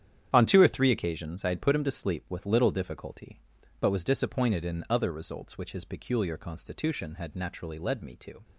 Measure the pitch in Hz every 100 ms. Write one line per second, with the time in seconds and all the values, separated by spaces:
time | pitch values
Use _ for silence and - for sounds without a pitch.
0 | _ _ _ 127 113 190 175 - 131 117
1 | 87 80 78 90 92 90 - 147 143 -
2 | 98 80 _ 90 101 113 120 78 90 78
3 | - - - - _ _ _ _ 107 98
4 | 107 135 117 - 123 92 85 85 - 120
5 | 107 78 - 85 92 - 90 92 - -
6 | - 120 92 78 85 82 - - 156 156
7 | 82 78 82 90 90 - 82 78 92 123
8 | 73 62 - 69 -